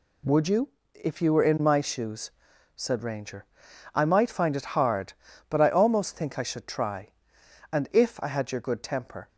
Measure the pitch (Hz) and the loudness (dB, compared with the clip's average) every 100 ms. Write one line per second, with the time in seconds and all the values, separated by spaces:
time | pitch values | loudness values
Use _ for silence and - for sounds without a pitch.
0 | _ _ 135 151 156 208 277 _ _ - | _ _ 0 2 2 0 -2 _ _ -8
1 | 165 - 165 156 143 156 151 147 139 - | -8 0 2 4 4 4 4 2 0 -6
2 | 110 110 - _ _ _ _ - - 120 | -6 -8 -14 _ _ _ _ -12 -4 -4
3 | 117 107 104 98 - _ - - - - | -4 -8 -10 -16 -18 _ -20 -20 -4 0
4 | 151 190 240 - 165 139 - 165 127 98 | 4 4 2 0 -2 -2 -4 0 2 0
5 | 95 - - - _ 151 151 175 226 220 | -4 -16 -20 -20 _ 4 4 6 4 2
6 | - - 151 - 123 120 - - 110 98 | -2 -8 -8 -6 -8 -8 -10 -6 -4 -6
7 | 104 _ _ _ _ - - 151 135 208 | -14 _ _ _ _ -20 -6 -4 2 4
8 | 240 - 143 139 127 127 131 117 - 135 | 4 0 -4 -4 -4 -4 -4 -6 -4 -6
9 | 117 92 101 | -6 -14 -14